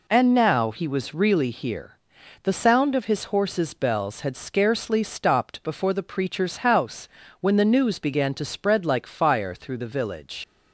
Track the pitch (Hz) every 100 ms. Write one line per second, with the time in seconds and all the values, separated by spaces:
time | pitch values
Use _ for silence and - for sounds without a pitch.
0 | _ 233 254 247 220 131 113 110 160 135
1 | - 151 214 185 127 113 123 90 64 _
2 | _ _ - - - 185 233 240 285 262
3 | 220 208 - 202 196 - 160 - 127 107
4 | 101 - 143 131 - 196 208 226 - 220
5 | 214 - 180 131 - - - 147 185 190
6 | 185 - 190 - 180 - 247 214 120 -
7 | - - - - 185 202 208 254 254 185
8 | 147 139 139 135 143 - 202 214 165 127
9 | - - 160 123 98 90 - 127 117 139
10 | 110 82 69 - - _ _